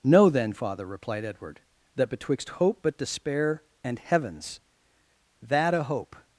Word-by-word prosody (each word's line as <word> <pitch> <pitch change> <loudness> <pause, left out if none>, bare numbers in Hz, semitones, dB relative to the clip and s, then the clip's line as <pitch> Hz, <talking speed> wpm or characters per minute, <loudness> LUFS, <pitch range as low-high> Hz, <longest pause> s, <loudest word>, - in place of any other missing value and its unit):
"Know, 185 +9 +10
then, 120 -9 +1
father," 100 0 -6
replied 105 +3 -7
Edward, 105 -4 -11 0.3
"that - - +1
betwixt 140 -2 -3
hope 190 +4 +2
but 155 -2 0
despair 150 +2 -2 0.2
and, 120 -2 -5
heavens! 85 - -2 0.8
that 150 +6 +3
a 165 -3 +2
hope! - - -5
140 Hz, 140 wpm, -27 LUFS, 105-155 Hz, 0.8 s, Know